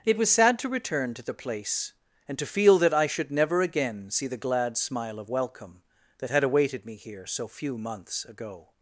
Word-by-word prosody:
It 220 -1 +3
was 225 -2 +4
sad 230 +2 +7
to 265 - -4
return 150 - -3
to 115 - -13
the - - -7
place, 105 -2 -4 0.3
and 140 -1 -8
to 145 - -2
feel 200 +2 +6
that 170 -2 +4
I 155 0 +4
should 150 0 -3
never 155 +5 +2
again 130 - -2
see 125 +7 0
the 130 -1 -6
glad 125 -2 -2
smile 115 -4 -3
of 105 +2 -13
welcome, 110 -8 -6 0.4
that 130 - -7
had 145 +1 +3
awaited 135 -4 +1
me 115 - -11
here 105 -3 -15
so 105 - -4
few 135 +3 -7
months 110 -4 -7
ago. - - -14
130 Hz, 210 wpm, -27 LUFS, 115-155 Hz, 0.4 s, sad